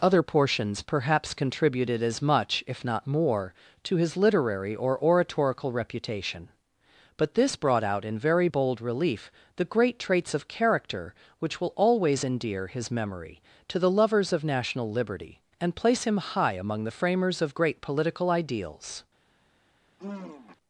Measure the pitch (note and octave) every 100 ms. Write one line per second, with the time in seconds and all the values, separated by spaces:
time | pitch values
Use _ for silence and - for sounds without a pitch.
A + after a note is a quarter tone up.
0 | F#3 F3+ D3+ D#3 C#3 - G#2+ G2+ - D3+
1 | B2 D#3 - - C3+ - D#3 B2+ B2 A#2
2 | A#2 A2+ D3 C#3 G#2 - - B2+ B2+ A2
3 | C3+ D3 E3 G#2+ F#2 _ - _ - F3
4 | E3 F3+ G3+ G3+ A#2+ G2 G2 G#2+ B2+ C3
5 | D#3 F3 F3 - C#3 B2 C#3 A#2+ A2 A#2+
6 | - G#2 - F2 E2+ _ _ _ _ _
7 | _ - D3+ - C4+ - C#3+ A#2+ G#2 G2+
8 | G#2+ A2 D3 E3+ F3 C#3 C3 B2 A#2 A#2+
9 | F3 G#2 - _ _ - F3 A3 B3 -
10 | - F3+ - D3 - - A3+ E3+ - G2
11 | F2 _ - _ D#3+ - F3+ - G#3+ A#3+
12 | E3 C3+ C3 B2+ A2+ F#2+ F#2+ B2+ A2+ A#2+
13 | G#2 F#2 E2 E2+ _ _ - F3+ F#3 G3
14 | A3 G#3+ F#3+ E3+ D3+ C3 A#2 C3 A2+ A2
15 | G#2+ F#2 E2 - _ _ F3 - A#3 B3+
16 | A#3+ G3+ - G3+ C#3+ F#2 G2+ G#2+ A2 -
17 | F3+ F#3 F#3 E3+ D#3 - D#3+ - - C#3+
18 | D#3+ - F3+ F3 D3+ A#2 E2 D2+ - -
19 | _ _ _ _ _ _ _ _ _ _
20 | G3 G3 F3+ D3 A2 -